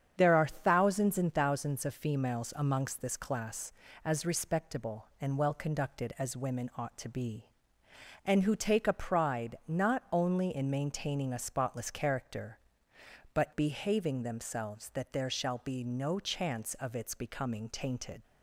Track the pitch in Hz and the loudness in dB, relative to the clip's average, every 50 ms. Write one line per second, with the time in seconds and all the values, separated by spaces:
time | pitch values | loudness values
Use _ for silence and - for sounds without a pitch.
0 | _ _ _ - 180 175 170 160 156 - - - - 196 170 175 196 202 185 202 | _ _ _ 6 8 8 10 8 6 4 0 0 4 6 6 8 6 6 4 4
1 | 208 202 - 185 180 165 - 156 143 143 143 139 - 147 143 131 - 143 - - | 2 2 4 2 0 2 2 2 2 2 2 0 0 -2 -2 -2 -2 -4 -6 -2
2 | - 151 147 135 131 127 120 117 120 - - 151 143 139 135 135 135 131 - - | -2 0 0 2 0 0 0 -2 -4 -6 -4 0 0 2 2 2 0 -2 -4 -6
3 | - 123 - - - - 139 120 113 110 - - - - - - - - - - | -6 -6 -6 -6 -4 -4 -4 -4 -4 -6 -8 -10 -10 -12 -14 -20 -20 -20 -20 -8
4 | - 160 160 143 - 170 170 - - - 165 160 - _ - 135 - 113 107 110 | -2 -2 -2 0 0 -2 -2 -2 -2 0 -2 -2 -2 _ -8 -6 -4 -6 -6 -8
5 | - _ _ _ 143 139 139 139 147 147 143 - - 156 151 147 139 - - - | -12 _ _ _ -4 -2 0 2 2 0 0 -2 -4 -2 0 0 -2 -2 -2 -6
6 | 123 113 - - 135 127 - 127 131 135 127 123 123 123 - - 120 - _ - | -6 -6 -4 -4 -4 -4 -4 -4 -4 -2 -2 -2 -4 -4 -6 -8 -8 -8 _ -12
7 | - 120 120 131 123 117 110 117 - _ _ _ _ _ _ _ _ _ - - | -12 -8 -6 -4 -4 -4 -6 -8 -12 _ _ _ _ _ _ _ _ _ -20 -20
8 | - - - - _ 190 196 196 185 208 214 - - - 214 226 - 214 - - | -20 -20 -20 -6 _ 4 4 6 6 4 2 2 2 2 2 4 4 2 0 0
9 | - - 190 170 160 147 127 120 117 117 - - _ - 160 175 196 214 262 - | -2 0 2 2 2 2 0 -2 -4 -6 -8 -12 _ -4 0 2 4 4 2 0
10 | - - - 175 175 180 180 180 185 185 - 135 135 139 139 139 143 143 - - | -2 0 2 2 4 4 2 2 0 0 0 0 0 0 0 0 0 -2 -4 -4
11 | - 151 143 139 139 131 123 120 - - _ 139 131 - - 117 113 - - - | -4 -2 -2 0 -2 -2 -4 -4 -6 -4 _ 0 0 0 -2 -6 -8 -8 -6 -2
12 | - 147 135 123 - _ - 107 104 107 117 _ _ _ _ _ _ _ _ - | 0 0 0 0 -4 _ -10 -10 -10 -10 -14 _ _ _ _ _ _ _ _ -20
13 | - - - - - - _ 151 147 - _ - 151 151 139 - - 202 208 220 | -20 -20 -20 -20 -20 -2 _ 0 0 0 _ 0 0 0 0 -2 0 0 0 2
14 | 175 156 135 127 117 120 113 117 - - - 117 110 107 107 107 - - _ 135 | 2 0 -2 -2 -2 -4 -4 -6 -8 -6 -6 -4 -4 -6 -8 -12 -14 -8 _ -6
15 | 123 _ - 139 131 131 - - - 127 127 117 - 139 131 127 120 120 120 127 | -6 _ -4 -2 -2 -2 -2 -2 -2 -2 -4 -4 -6 -6 -6 -4 -4 -2 -2 -2
16 | 135 151 175 202 - - - - 190 160 123 113 104 - - - - 127 113 120 | 0 0 -2 -2 -2 -4 -4 -2 -2 -2 -2 -4 -4 -8 -8 -6 -6 -6 -4 -6
17 | 107 - - _ 120 - - - 139 123 113 107 110 113 - - - 135 127 120 | -6 -6 -8 _ -8 -8 -6 -4 -2 -2 -2 -4 -6 -8 -6 -4 -4 -4 -4 -4
18 | - - - 113 - _ _ _ | -6 -10 -12 -14 -16 _ _ _